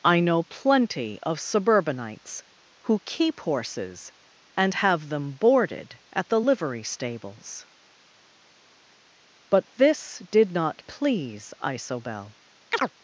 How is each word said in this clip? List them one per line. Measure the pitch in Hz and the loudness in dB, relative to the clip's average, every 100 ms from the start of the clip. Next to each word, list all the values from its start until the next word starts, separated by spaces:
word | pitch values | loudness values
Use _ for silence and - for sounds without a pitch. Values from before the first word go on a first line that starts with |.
I | 170 175 | 4 4
know | 175 170 | 4 2
plenty | 170 - 269 269 233 - 113 101 | -2 -2 2 4 2 -2 -6 -6
of | - 160 | -6 -6
suburbanites | - 214 196 214 156 127 113 107 - - _ _ _ _ | -2 0 4 4 2 -4 -8 -10 -16 -18 _ _ _ _
who | - 214 | -2 -2
keep | - - 320 - | -2 -2 -2 -2
horses | - 139 107 - 92 92 - _ _ _ _ - | -2 -2 -4 -8 -8 -10 -20 _ _ _ _ 0
and | 190 | 0
have | 180 202 170 151 | 2 2 2 -2
them | 147 143 | -6 -6
boarded | 135 226 269 202 78 - - _ | 2 4 4 2 -4 -12 -20 _
at | - 180 | -8 0
the | 226 | 2
livery | 240 262 151 120 | 2 0 -2 -6
stables. | 107 - 123 117 101 107 - - - _ _ _ _ _ _ _ _ _ _ _ _ _ _ _ _ _ _ | -10 -8 -6 -6 -12 -16 -18 -18 -20 _ _ _ _ _ _ _ _ _ _ _ _ _ _ _ _ _ _
But | 196 - | 2 2
this | - 277 302 - - 180 | 4 4 4 -6 -16 2
did | 214 208 | 4 4
not | 175 160 - - | 2 -2 -4 -16
please | - 285 220 131 104 - - | -2 0 0 -2 -10 -14 -8
Isobel. | - 127 - 127 117 107 101 - _ _ _ - 262 _ | -6 -6 -6 -6 -6 -10 -12 -20 _ _ _ -4 -4 _